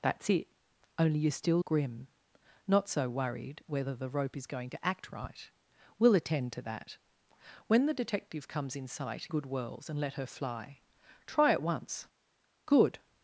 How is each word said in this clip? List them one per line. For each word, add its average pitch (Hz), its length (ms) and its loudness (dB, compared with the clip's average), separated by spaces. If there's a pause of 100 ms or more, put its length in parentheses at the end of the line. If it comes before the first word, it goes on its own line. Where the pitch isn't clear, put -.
That's - 280 0
it 190 180 2 (500)
only 156 220 4
you 151 120 2
still 170 320 2
grim 135 440 -2 (600)
not 196 220 4
so 131 200 0
worried 131 600 -4
whether 135 240 -2
the 127 140 -6
rope 139 280 -2
is 135 100 -8
going 127 220 -6
to - 160 -10
act - 260 -4
right. - 380 -10 (500)
We'll 226 160 8
attend 139 380 0
to - 100 -8
that. - 340 -10 (680)
When 247 200 6
the 302 60 2
detective 208 540 -4
comes 139 300 -4
in 131 100 -6
sight 120 420 -6
good 147 200 -2
whirls 123 420 -6
and 147 100 -4
let 143 160 -2
her 135 120 -4
fly. 120 540 -6 (460)
Try 302 260 4
it 147 100 2
once. - 440 -4 (600)
Good! 233 320 6 (240)